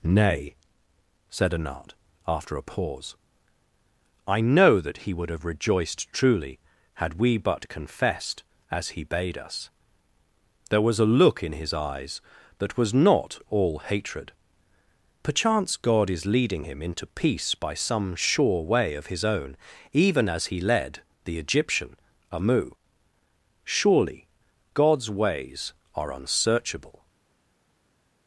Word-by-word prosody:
"Nay," 90 -5 +3 0.7
said 90 -1 0
Anat, 75 -5 -7 0.3
after - - -3
a - - -7
pause, - - -7 1.1
"I 100 +3 +2
know 130 - +7
that 70 -3 -9
he 100 - -3
would 85 0 -6
have 85 0 -7
rejoiced 85 +1 -2
truly 90 - +1 0.4
had 80 +2 -5
we 120 0 +4
but 105 - -3
confessed - - -3 0.3
as - - -3
he 80 - -9
bade 85 +3 -4
us; - - -9 1.0
there 105 0 +4
was 115 0 +2
a 110 -1 +5
look 120 -4 +6
in 80 -2 -5
his 80 +1 -4
eyes 70 -2 -6 0.4
that - - -5
was 120 -2 +1
not 165 +9 +5
all 90 -7 +1
hatred; 100 +5 -6 0.9
perchance 210 +7 +2
God 110 -4 +2
is 90 -1 -4
leading 100 -7 0
him 70 0 -11
into 85 0 -7
peace - - -1
by - - -6
some 100 -5 -2
sure 85 +1 +2
way 115 -3 +1
of 75 +2 -9
his 90 -1 -5
own, 90 -12 -2 0.4
even 160 - +4
as 80 -2 -1
he 90 - -5
led 95 - 0 0.2
the 85 - -6
Egyptian, 70 -4 0 0.3
Amu. - - 0 0.9
Surely, - - +2 0.5
God's 145 -5 +4
ways 95 -11 -3 0.2
are 75 -2 -5
unsearchable." 115 - -1
95 Hz, 125 wpm, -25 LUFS, 80-115 Hz, 1.1 s, know